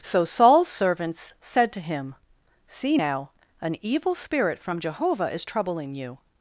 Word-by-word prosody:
So 180 -4 +2
Saul's 255 - +7
servants 175 - -2
said 240 -2 +2
to 200 - -7
him, 145 -6 -7 0.5
"See 290 +4 -1
now, 140 - 0 0.3
an 160 -1 -4
evil 305 - -1
spirit 305 -5 -1
from 175 -2 -6
Jehovah 295 - -2
is 165 0 -6
troubling 170 -11 -4
you. 130 -1 -10
175 Hz, 150 wpm, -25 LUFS, 160-255 Hz, 0.5 s, Saul's